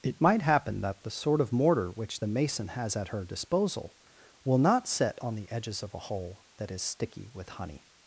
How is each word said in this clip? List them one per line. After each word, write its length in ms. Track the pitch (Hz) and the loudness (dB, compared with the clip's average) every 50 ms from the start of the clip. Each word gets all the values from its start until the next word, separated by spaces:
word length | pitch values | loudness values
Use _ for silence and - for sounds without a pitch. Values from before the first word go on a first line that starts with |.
| - | -2
It 160 | 139 - - | -4 0 4
might 220 | 156 175 214 226 | 4 6 6 4
happen 400 | 156 156 151 143 - - 104 98 | 4 4 4 4 2 0 -4 -2
that 220 | 98 98 98 - - | -2 -4 -4 -4 -8
the 80 | 113 | -10
sort 300 | - - - 151 151 151 | -8 -2 2 2 4 4
of 120 | 135 - 120 | 2 2 4
mortar 380 | 120 139 170 170 123 92 90 | 4 6 6 4 4 2 -2
which 300 | 90 110 110 104 - - | -4 -6 -8 -8 -6 -4
the 80 | 113 | -2
Mason 420 | 107 107 123 147 143 - - 107 92 | -2 0 0 0 0 -2 -4 -6 -6
has 260 | - 120 117 107 - | -6 -6 -4 -4 -4
at 140 | 107 98 - | -4 -4 -4
her 160 | - 104 92 | -6 -8 -6
disposal 720 | 87 98 - - - 170 185 208 196 - - - - - - - - - - - - - - - | -6 -8 -8 -4 0 0 2 2 0 -2 -6 -8 -10 -16 -20 -20 -20 -20 -20 -20 -20 -20 -6 0
will 120 | 131 131 | 4 4
not 300 | 127 139 175 233 254 - | 6 6 6 6 4 2
set 320 | - - - 135 110 - - | 0 2 2 2 0 0 -4
on 120 | - 120 110 | -6 -6 -6
the 160 | 107 101 - | -6 -6 -6
edges 320 | 110 117 - 113 101 - | -6 -6 -6 -4 -6 -6
of 140 | - 98 - | -6 -8 -10
a 100 | 87 - | -12 -8
hole 400 | - 107 95 90 87 98 - - _ _ | -6 -6 -6 -6 -8 -10 -14 -20 _ _
that 120 | - 107 98 | -10 -8 -8
is 140 | 95 90 - | -6 -4 -4
sticky 480 | - - - 113 107 - - 98 104 120 | -4 -2 -2 -4 -6 -6 -14 -14 -12 -12
with 160 | 98 92 - | -12 -12 -12
honey. 380 | - - 95 85 73 65 - - - - _ | -10 -10 -10 -10 -10 -16 -20 -20 -20 -20 _